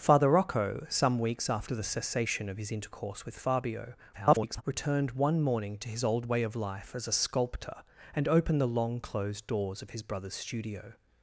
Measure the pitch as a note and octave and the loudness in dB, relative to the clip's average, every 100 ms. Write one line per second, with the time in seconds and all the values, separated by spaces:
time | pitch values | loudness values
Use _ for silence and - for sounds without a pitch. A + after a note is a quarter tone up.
0 | - D3 C#3 E3 F#3+ A#2+ G2+ A2+ D#3 - | 8 8 8 6 4 0 -2 -4 -4 2
1 | C3+ B2 A2+ A#2 - A2+ - A#2 G2+ A#2 | 2 2 0 -2 -2 -4 -4 -6 -4 -4
2 | - B2 A#2 - G2+ G2 G#2 G#2+ - - | -2 -2 -2 -2 -6 -6 -6 -6 -8 -8
3 | G#2 G2+ - - C#3 C3 B2 G#2+ A2+ - | -8 -8 -12 -6 0 0 -2 -6 -10 -16
4 | - - G2+ A2+ A2 - - - D3 C#3+ | -20 2 6 6 4 -4 -4 -2 0 2
5 | C#3 B2 C#3+ E3 C#3+ A#2 G2+ G#2 A#2 A2+ | 0 2 2 4 2 2 -2 -6 -8 -2
6 | A#2+ A#2 A#2 A#2+ A2 A2+ G2+ F#2+ - C3 | 0 0 0 0 0 -2 -4 -6 -10 -8
7 | A#2 - - C3+ B2 - - - - - | -2 -2 0 0 0 -2 -8 -12 -18 -20
8 | - - C#3+ D#3+ E3 D3+ B2+ A#2 A#2 A#2+ | -6 -2 4 4 4 2 4 2 0 -2
9 | - G#2+ G2+ G#2 - A2 G2 G2 G#2 A2+ | -4 -4 -2 -6 -4 -2 -2 -4 -10 -10
10 | G#2 G2 G2 - - A#2 A2 G2+ G#2+ - | -6 -8 -6 -10 -8 -6 -6 -8 -12 -20
11 | _ _ | _ _